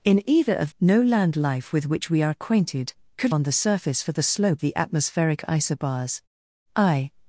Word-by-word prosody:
In 200 -1 +3
either 295 -8 +3
of 150 +1 -4
no 195 +5 +5
land 215 -10 +2
life 140 -3 -3
with 150 -2 0
which 155 +3 -3
we 160 -2 +2
are 155 - +1
acquainted 155 - -2 0.2
could 255 -7 0
on 150 - +1
the 145 - -3
surface; 170 -5 +1
for 165 - -4
the 155 - -3
slope 190 +1 +1
the 145 0 -2
atmospheric 160 0 0
isobars 140 -5 -2 0.6
i. 150 -10 +2
155 Hz, 180 wpm, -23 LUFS, 145-200 Hz, 0.6 s, no